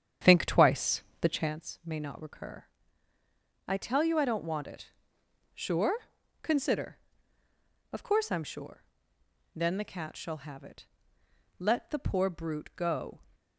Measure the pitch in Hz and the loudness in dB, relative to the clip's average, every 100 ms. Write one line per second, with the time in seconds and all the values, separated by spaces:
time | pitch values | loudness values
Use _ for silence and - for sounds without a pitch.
0 | _ _ - 180 - - 143 143 - - | _ _ 8 8 6 8 8 6 -4 -6
1 | - _ 170 - 156 151 - - 165 156 | -8 _ -2 0 -4 -4 -12 -14 -6 -6
2 | 147 - 151 - - - - _ _ _ | -6 -8 -12 -12 -12 -12 -18 _ _ _
3 | _ _ _ _ _ _ - 190 - 262 | _ _ _ _ _ _ -6 -4 0 2
4 | 330 320 269 214 160 156 143 - - _ | 2 2 2 0 -2 -4 -6 -12 -18 _
5 | _ _ _ _ _ - - 170 226 453 | _ _ _ _ _ -12 -2 0 2 0
6 | - _ _ _ - 294 - 190 - - | -6 _ _ _ 0 0 2 -2 -2 -12
7 | _ _ _ _ _ _ _ _ _ 220 | _ _ _ _ _ _ _ _ _ -12
8 | - 427 415 170 151 - 139 - _ _ | 0 0 2 -4 -4 -10 -12 -16 _ _
9 | _ _ _ _ _ 160 170 190 208 185 | _ _ _ _ _ -2 -2 -2 -6 -8
10 | 160 - - 156 147 139 135 - - _ | -10 -8 -8 -8 -8 -12 -14 -18 -20 _
11 | _ _ _ _ _ _ 185 247 - 294 | _ _ _ _ _ _ 0 0 -2 -4
12 | - 185 190 170 165 151 - - 170 143 | 0 2 0 0 -6 -6 -8 -4 -2 -2
13 | - - - _ _ | -6 -12 -20 _ _